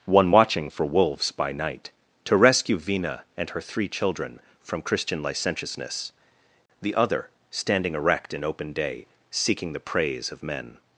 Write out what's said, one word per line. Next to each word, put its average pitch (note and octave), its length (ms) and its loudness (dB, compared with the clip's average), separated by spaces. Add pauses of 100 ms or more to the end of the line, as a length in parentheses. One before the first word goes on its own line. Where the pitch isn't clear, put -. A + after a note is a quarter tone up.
One F#2 280 6
watching F2+ 400 4
for - 160 -2
wolves D2+ 460 2
by C#2 200 -4
night, C#2+ 380 -8 (360)
to G#2+ 100 4
rescue A#2+ 400 6
Vina E2+ 480 -4 (140)
and F2 120 -4
her E2+ 120 -6
three G#2 260 -4
children D#2 520 -4 (220)
from E2 200 -6
Christian F2 400 -2
licentiousness; - 880 -6 (720)
the G#2 120 -4
other G#2 360 0 (200)
standing F#2 440 -2
erect D#2 400 0
in D2 100 -6
open D2+ 280 -4
day, C#2 360 -6 (220)
seeking F#2+ 420 -2
the C#2 80 -8
praise C#2+ 520 -2
of C#2+ 120 -14
men. C2 360 -8 (200)